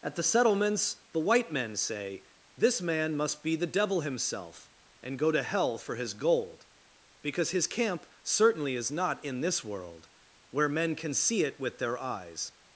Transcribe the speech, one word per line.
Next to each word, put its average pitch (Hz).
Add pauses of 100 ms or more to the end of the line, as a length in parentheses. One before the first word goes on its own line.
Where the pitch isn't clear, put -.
At 247
the -
settlements 208 (120)
the 160
white 214
men 120
say, 101 (340)
'This 226
man 160
must 147
be 160
the 165
devil 190
himself 113 (320)
and 131
go 156
to 147
hell 135
for 120
his 113
gold, 113 (560)
because 147
his 175
camp 214 (180)
certainly 165
is 120
not 156
in 131
this 170
world 90 (400)
where 147
men 160
can 156
see 214
it 139
with 131
their 123
eyes. 95 (240)